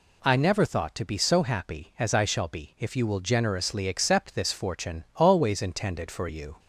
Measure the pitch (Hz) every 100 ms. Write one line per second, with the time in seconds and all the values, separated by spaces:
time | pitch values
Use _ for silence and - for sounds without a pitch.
0 | _ _ 139 131 160 208 170 110 78 -
1 | - 104 - 170 139 107 - 78 - -
2 | 117 113 107 - 87 85 71 _ 113 131
3 | 113 98 90 120 113 95 - 104 95 -
4 | - 190 - - 95 - 101 82 92 82
5 | - - 170 190 117 101 98 - 104 85
6 | 82 - 87 78 73 71